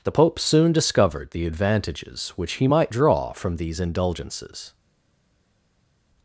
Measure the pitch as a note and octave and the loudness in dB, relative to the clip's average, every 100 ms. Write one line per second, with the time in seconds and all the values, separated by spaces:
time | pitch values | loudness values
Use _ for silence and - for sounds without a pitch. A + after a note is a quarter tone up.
0 | - - D#3+ - - D#3 E3 D#3+ - - | 0 4 4 2 2 4 4 2 2 4
1 | G2 D2 - E2 E2+ D#2+ G2+ G#2+ F2 D2 | 2 0 -8 -6 -4 0 0 0 -2 -10
2 | - A#1+ - - E2+ - C3 D#3 - A#2 | -14 -12 -12 -8 -8 0 2 2 2 2
3 | D3+ D#2+ B1 - F#2+ E2+ E2 E2 F2 E2 | 2 2 -2 -6 -6 -4 -6 -4 -4 -2
4 | F2+ E2 - - - - - _ _ _ | -2 -4 -10 -14 -14 -18 -20 _ _ _
5 | _ _ _ _ _ _ _ _ _ _ | _ _ _ _ _ _ _ _ _ _
6 | _ _ | _ _